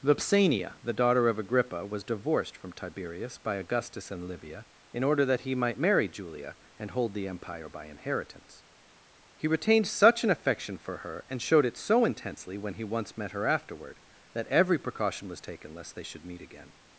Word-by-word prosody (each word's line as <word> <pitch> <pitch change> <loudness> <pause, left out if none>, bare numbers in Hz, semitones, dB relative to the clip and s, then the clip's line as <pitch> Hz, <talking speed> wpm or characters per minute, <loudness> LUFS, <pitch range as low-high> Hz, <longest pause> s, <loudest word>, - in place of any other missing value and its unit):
"Vipsania, 145 - +4
the 120 - -2
daughter 120 +1 +4
of 115 - 0
Agrippa, 110 -3 0
was 100 0 -6
divorced 110 -1 -2
from - - -13
Tiberius 90 +6 -9
by 105 - -3
Augustus 95 -3 -4
and 90 -2 -8
Livia, 90 -3 -12 0.3
in 120 - -3
order 140 0 +4
that 130 -2 +1
he 130 0 -3
might 125 -1 -1
marry 170 - +4
Julia, 85 -1 -11 0.2
and 105 -1 -9
hold 120 -4 -1
the 100 -1 -5
empire 90 -2 -10
by 75 0 -13
inheritance. 75 -1 -7 0.7
He 155 - -2
retained 215 +8 +4
such 230 +5 +6
an 220 - +4
affection 175 - 0
for - - -9
her, - - -10
and 130 -2 -6
showed 150 +1 +6
it 120 - -3
so 235 +3 +4
intensely 95 - -6
when 100 -1 -6
he 110 - -7
once 110 0 -5
met - - -6
her - - -3
afterward, - - -2 0.3
that - - -4
every - - +4
precaution - - -4
was - - -10
taken 75 +1 -13
lest 85 -1 -12
they - - -11
should - - -11
meet 90 0 -12
again." - - -18
115 Hz, 190 wpm, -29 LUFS, 95-140 Hz, 0.7 s, such